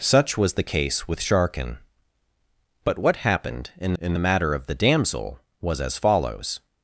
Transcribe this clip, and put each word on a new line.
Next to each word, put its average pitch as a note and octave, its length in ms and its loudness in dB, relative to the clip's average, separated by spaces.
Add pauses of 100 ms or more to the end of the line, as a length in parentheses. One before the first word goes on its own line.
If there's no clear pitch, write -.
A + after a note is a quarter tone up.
Such - 320 4
was G2+ 180 2
the - 100 -2
case - 440 -2
with E2 120 -6
Sharrkan; D#2 580 0 (1040)
but F#2+ 140 0
what C#3 200 2
happened C#2+ 600 -2
in F2+ 200 -2
in F2 160 -2
the F2 60 0
matter F2+ 340 2
of C#2 140 -4
the D2 80 -4
damsel G2+ 680 0 (220)
was D#2+ 180 -2
as C2 180 -4
follows. D2 640 0 (240)